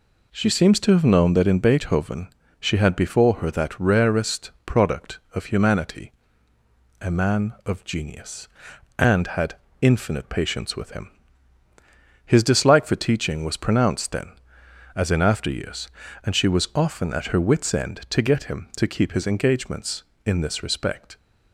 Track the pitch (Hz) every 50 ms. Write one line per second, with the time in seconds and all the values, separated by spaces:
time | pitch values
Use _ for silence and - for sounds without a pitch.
0 | _ _ _ _ _ _ _ - - 214 - - 175 190 208 - - - 196 180
1 | 160 123 98 87 87 87 87 92 92 98 95 92 98 113 131 143 - - - 76
2 | 76 - 64 80 92 - _ _ _ _ _ _ - - - 101 104 98 90 -
3 | 92 - - 123 120 120 104 - 90 80 - - 78 76 - - 92 92 101 110
4 | 117 117 107 110 110 - - - - - _ _ _ - - 120 104 85 69 -
5 | - - - - _ _ - 95 - - 110 98 101 110 107 92 78 - - -
6 | - - _ _ _ _ _ _ _ _ _ _ _ _ _ _ _ _ _ _
7 | - 92 85 90 92 98 104 104 104 110 117 - _ - 92 - _ - - 80
8 | 76 71 - - - - - - - _ _ - - - - - - _ _ -
9 | - 120 107 90 87 - - - 82 78 - _ _ _ _ _ - 131 127 110
10 | - - 78 69 - _ - 98 80 - - - 60 - - - - - - -
11 | - - _ _ _ _ _ _ _ _ _ _ _ _ _ _ _ _ _ _
12 | _ _ _ _ _ - 123 117 113 135 127 - - 135 147 151 - - - -
13 | - - 117 110 - - 78 78 80 78 - - - - 107 123 127 101 69 69
14 | - - - - 50 - - - _ _ _ - - - - - - - - -
15 | 90 82 87 80 87 101 107 - - 76 67 55 - - - - - - _ -
16 | - - - - - 113 95 - - 98 90 90 - - _ 131 160 160 - -
17 | 98 80 60 80 - - - 90 85 98 147 160 - - - 76 64 - - -
18 | - - - - 113 127 143 139 - - 73 - - - - - 113 104 - -
19 | 101 - - 92 - 101 101 98 - 131 135 127 - - 69 - - - - -
20 | _ _ _ _ _ 107 95 87 78 73 - - - - - - - 101 - -
21 | _ _ - _ _ _ _ _ _ _